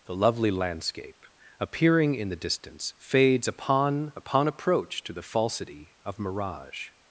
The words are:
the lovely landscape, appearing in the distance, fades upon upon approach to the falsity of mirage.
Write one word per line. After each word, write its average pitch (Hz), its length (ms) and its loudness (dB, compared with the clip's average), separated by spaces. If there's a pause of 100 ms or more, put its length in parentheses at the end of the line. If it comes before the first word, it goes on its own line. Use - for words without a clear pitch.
the 90 100 -8
lovely 113 360 4
landscape, 90 720 -6 (340)
appearing 160 560 2
in 107 140 -4
the 90 60 -4
distance, - 640 -8
fades 131 500 4
upon 143 680 0
upon 139 320 0
approach 151 560 -2
to - 100 -12
the 85 80 -8
falsity 98 840 -4
of 98 140 -8
mirage. 92 760 -6 (180)